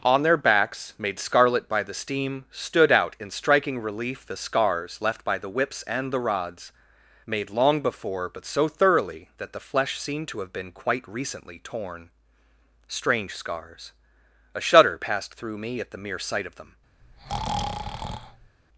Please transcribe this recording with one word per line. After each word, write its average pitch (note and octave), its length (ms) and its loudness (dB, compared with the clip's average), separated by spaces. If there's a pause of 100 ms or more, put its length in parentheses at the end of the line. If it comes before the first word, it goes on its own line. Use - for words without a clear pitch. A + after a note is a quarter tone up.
On C3+ 200 6
their E3 140 6
backs, A2 600 2
made G2+ 220 -4
scarlet B2 500 4
by G#2+ 140 0
the G2 100 -8
steam, C3+ 560 -6
stood - 420 4
out G2 280 4
in G#2 100 -10
striking C#3+ 480 2
relief A2+ 480 -6
the - 120 -8
scars F2+ 640 0
left A2 240 -2
by G2 140 0
the G2 120 -8
whips B2+ 340 -4
and C3 280 -4
the C3 80 -2
rods, F#2+ 520 -4 (540)
made G#2 240 -4
long C3+ 320 4
before, F#2+ 460 -4
but - 160 -14
so D3+ 240 0
thoroughly A2 720 0
that G2 140 -10
the G#2 80 -8
flesh - 380 -2
seemed D3+ 300 -6
to A2 120 -8
have F#2 120 -10
been F#2 180 -8
quite A#2+ 380 -4
recently G2 500 -10
torn. F2 520 -10 (760)
Strange A2+ 480 -4
scars. E2+ 560 -10 (640)
A G2+ 60 -4
shudder A#2 380 8
passed - 360 -6
through A2 240 -8
me A#2 220 -6
at G2 100 -8
the - 80 -14
mere G2 220 -8
sight G2+ 260 -4
of F2 80 -12
them. - 220 -20 (2000)